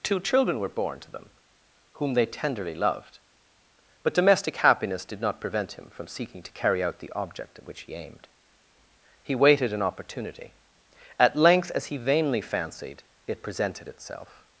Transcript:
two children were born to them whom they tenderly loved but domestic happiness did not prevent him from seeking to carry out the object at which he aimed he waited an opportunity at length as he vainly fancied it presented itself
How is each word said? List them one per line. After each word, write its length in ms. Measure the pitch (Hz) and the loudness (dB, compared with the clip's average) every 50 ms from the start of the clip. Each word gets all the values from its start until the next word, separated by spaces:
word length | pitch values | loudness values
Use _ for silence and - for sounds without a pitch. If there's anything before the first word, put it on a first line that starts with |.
| - | 0
two 160 | - 202 185 | 0 -2 0
children 400 | 190 - - 262 262 190 151 113 | 0 2 2 4 4 4 0 0
were 220 | 98 92 - 117 | -2 -2 -2 -2
born 180 | 101 82 67 65 | -2 -2 -4 -8
to 120 | - - | -12 -14
them 180 | - - - - _ _ _ _ _ _ _ _ _ _ _ _ _ | -14 -14 -14 -16 _ _ _ _ _ _ _ _ _ _ _ _ _
whom 220 | - 147 139 127 | -4 -2 0 2
they 100 | 123 117 | 2 2
tenderly 480 | 113 - - - 147 127 107 95 85 80 | 2 -2 -6 -4 -4 -4 -4 -6 -6 -2
loved 460 | 80 101 98 - - - - - - _ _ _ _ _ _ _ _ _ _ _ _ _ _ _ _ _ | 0 0 0 0 0 -10 -18 -20 -20 _ _ _ _ _ _ _ _ _ _ _ _ _ _ _ _ _
but 120 | 151 - | 0 2
domestic 420 | 180 180 196 196 175 - - - | 4 6 6 4 4 2 -8 -4
happiness 480 | - - 143 123 - - 98 92 90 - | 4 6 6 6 6 0 -4 -4 -6 -6
did 160 | - 113 101 | -10 -8 -4
not 200 | 113 107 98 - | -2 -4 -2 -4
prevent 320 | - 101 92 107 101 - - | -6 -4 -2 -4 -4 -4 -10
him 160 | - - 98 | -16 -18 -18
from 160 | - - - | -14 -14 -12
seeking 340 | 87 - - 123 - - 90 85 | -12 -8 -10 -10 -10 -10 -16 -16
to 80 | - | -16
carry 320 | _ - - 110 98 92 90 | _ -2 0 0 2 2 0
out 160 | 87 80 _ | -4 -4 _
the 120 | - - - | -14 -10 -6
object 440 | 101 101 87 - - - - _ - | -6 -8 -6 -8 -12 -12 -12 _ -18
at 60 | - | -16
which 160 | 78 - - | -16 -16 -16
he 120 | - - 78 | -12 -12 -12
aimed 340 | 85 80 - - - - _ _ _ _ _ _ _ _ _ _ _ _ _ _ _ _ _ _ _ | -12 -10 -14 -16 -20 -20 _ _ _ _ _ _ _ _ _ _ _ _ _ _ _ _ _ _ _
he 140 | _ - 135 | _ -4 2
waited 360 | 120 135 143 147 139 135 110 | 6 8 8 8 6 2 -2
an 120 | 107 104 101 | 0 0 0
opportunity 680 | 92 - - 92 - - 127 110 90 - - - - _ _ _ _ _ _ _ _ _ - - - - - | -2 -2 -4 -14 -12 -10 -8 -8 -8 -10 -12 -18 -18 _ _ _ _ _ _ _ _ _ -20 -20 -18 2 4
at 160 | 123 120 - | 4 4 6
length 340 | 147 156 170 180 185 180 - | 6 6 6 6 6 2 -2
as 160 | - 139 - | -4 -4 -4
he 100 | - 147 | -4 -8
vainly 440 | 131 117 131 143 160 160 143 127 110 | -4 0 0 2 2 2 2 2 0
fancied 600 | 98 - - 95 82 80 - - - 67 71 - _ _ _ _ _ | 0 0 -2 -2 -2 -4 -8 -10 -12 -12 -12 -14 _ _ _ _ _
it 160 | - 104 - - | -8 -8 -6 -6
presented 440 | 107 98 - 107 98 90 - - | -8 -2 -2 -2 -2 -2 -8 -14
itself 560 | 67 - _ - - - - - - - - _ _ _ _ | -16 -16 _ -14 -14 -14 -14 -14 -18 -20 -20 _ _ _ _